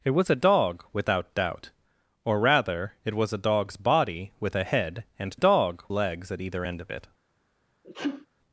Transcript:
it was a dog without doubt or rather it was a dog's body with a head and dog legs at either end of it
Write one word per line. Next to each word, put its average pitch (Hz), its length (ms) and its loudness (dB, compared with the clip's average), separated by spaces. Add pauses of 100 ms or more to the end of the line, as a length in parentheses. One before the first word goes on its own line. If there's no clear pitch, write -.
it 139 80 2
was 170 180 2
a 156 60 4
dog 127 480 2 (100)
without 98 420 0
doubt - 340 -2 (560)
or 107 140 0
rather 104 540 2 (120)
it 110 80 -2
was 107 200 0
a 107 40 -4
dog's 104 400 0
body 104 600 0
with 101 160 -4
a 95 80 0
head 98 400 -2 (160)
and 98 200 -8
dog 127 540 2
legs 95 440 -4
at 92 100 -6
either 92 220 -6
end 87 180 -6
of 87 100 -16
it - 180 -12 (1400)